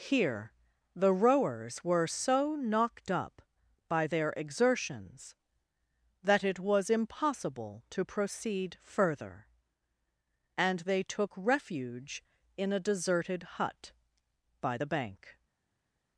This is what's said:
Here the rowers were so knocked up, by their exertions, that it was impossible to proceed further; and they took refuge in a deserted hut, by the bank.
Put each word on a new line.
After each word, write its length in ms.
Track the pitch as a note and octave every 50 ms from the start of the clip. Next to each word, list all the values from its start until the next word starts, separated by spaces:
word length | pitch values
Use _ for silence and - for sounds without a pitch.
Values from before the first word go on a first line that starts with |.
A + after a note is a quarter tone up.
| - -
Here 420 | C#4 C4 G3+ C#3+ A#2 G#2 G#2+ G#2+ _ _ _ _ _ _ _ _ _
the 180 | F3 F#3+ G3 F#3+
rowers 720 | F#3 G#3+ B3 C4+ C#4+ A#3+ D3+ A#2+ A2 A2+ A#2+ - - -
were 240 | F3 F3 E3+ E3
so 480 | D#3+ - - - - B3+ C4+ C#4+ D4+ D#4
knocked 560 | D4 C4+ A3 G#3+ A3 A#3 A#3 _ - _ -
up, 320 | F#3 D#3+ A2+ - _ - _ _ _ _ _ _ _ _ _
by 200 | _ E3+ D#3+ D#3+
their 260 | D3+ F3 D#3+ D#3 D3+ -
exertions, 1000 | - D#3 D3 C#3 - A#3+ B3+ B3+ - - - C#3+ A2 F#2+ F2+ B2+ - - - - _ _ _ _ _ _ _ _ _ _ _ _ _ _ _ _ _ -
that 200 | F#3+ G3+ G3 -
it 140 | G3 F3
was 320 | F3 F3+ G3+ G3+ G3+ F#3+ -
impossible 960 | A3+ A3 A3+ - - - D4+ D4+ B3+ - - D#3+ C3 B2 A2+ G#2 G#2 A2+ _ _
to 120 | - - F#3
proceed 760 | - - G#3+ G3+ G3 - - - A3+ G3+ F#3+ F#3+ F3 - _
further; 680 | _ - - - G3 E3+ D3 - A2 F#2+ F2+ G2+ - _ _ _ _ _ _ _ _ _ _ _ _ _ _ _ _ _ _ _ _ _ _
and 220 | - F3 F#3 F#3 F3
they 240 | E3 F#3 G3 F#3+ F#3+
took 300 | - - - G#3 F#3+ -
refuge 880 | F#3+ F#3 A3+ C4 C#4+ - - F#3+ C#3 B2+ B2 A#2+ B2 C3+ C#3+ - - _ _ _ _ _ _ _
in 160 | - G3 G3 G3
a 60 | G3
deserted 840 | F3+ G#3 G#3 F3+ F3 F#3+ F3+ E3+ E3 - F#3 F3 - - - -
hut, 300 | G3+ - - _ - - _ _ _ _ _ _ _ _ _ _ _ _ _ _
by 200 | - C3+ A#2+
the 100 | A2+ D3
bank. 540 | C#3+ E3 D3+ B2 G#2 F#2+ _ - - - _ _ _ _ _ _ _ _ _ _ _ _ _ _ _ _